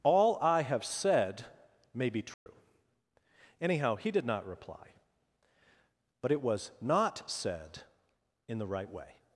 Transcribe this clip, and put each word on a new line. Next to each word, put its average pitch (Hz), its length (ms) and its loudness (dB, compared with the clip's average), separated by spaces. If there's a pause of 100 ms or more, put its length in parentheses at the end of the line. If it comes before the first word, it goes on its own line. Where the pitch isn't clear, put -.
"All 196 380 6
I 165 220 4
have 123 220 -2
said 113 600 2 (480)
may 123 160 0
be 110 120 -2
true - 320 -16 (1040)
anyhow 147 360 0
he 214 160 -4
did 196 140 0
not 107 200 -2
reply. - 440 -14 (1300)
But 127 100 0
it 147 100 2
was 113 380 -2
not 185 500 0
said 82 540 -8 (640)
in 113 120 -6
the 107 80 -4
right 95 220 -6
way. 92 320 -16 (140)